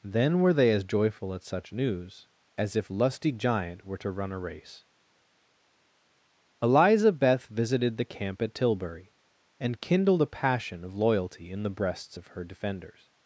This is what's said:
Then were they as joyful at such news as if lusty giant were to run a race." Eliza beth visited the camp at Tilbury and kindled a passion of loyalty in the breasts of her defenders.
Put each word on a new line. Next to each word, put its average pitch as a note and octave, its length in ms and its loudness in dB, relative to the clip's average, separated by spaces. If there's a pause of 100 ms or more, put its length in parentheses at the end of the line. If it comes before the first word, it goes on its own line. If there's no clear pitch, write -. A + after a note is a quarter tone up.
Then B2+ 380 0
were F3+ 120 4
they C3 180 6
as G#2 120 2
joyful G#2 500 0
at F#2 100 -8
such - 300 -8
news G2+ 560 -6 (280)
as G#2+ 200 -4
if G#2+ 140 -2
lusty B2+ 420 0
giant G2+ 540 -4
were F#2+ 120 -8
to G2+ 120 -6
run F#2+ 220 -6
a F#2+ 60 -6
race." - 460 -12 (1800)
Eliza F#3+ 500 6
beth C3 340 2
visited A#2 500 0
the B2 80 -4
camp G2 380 -6
at A2+ 120 -4
Tilbury F#2 600 -2 (440)
and A#2+ 220 -6
kindled F#3 420 2
a C#3 40 4
passion A#2+ 580 -4
of F#2 100 -12
loyalty G2 560 0
in F#2+ 120 -8
the G#2 80 -2
breasts F#2+ 480 -4
of F2 120 -14
her F#2 160 -12
defenders. F#2 680 -10 (160)